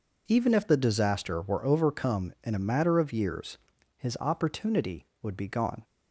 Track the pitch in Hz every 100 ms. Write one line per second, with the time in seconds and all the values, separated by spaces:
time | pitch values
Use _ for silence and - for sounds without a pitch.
0 | _ _ - 233 240 214 - 143 127 107
1 | 104 101 - 85 95 98 127 156 160 143
2 | 131 104 90 - 120 104 98 127 170 170
3 | 151 113 95 - - - _ _ _ _
4 | 123 120 139 170 160 - 220 208 104 85
5 | _ _ 107 95 101 120 113 - - _
6 | _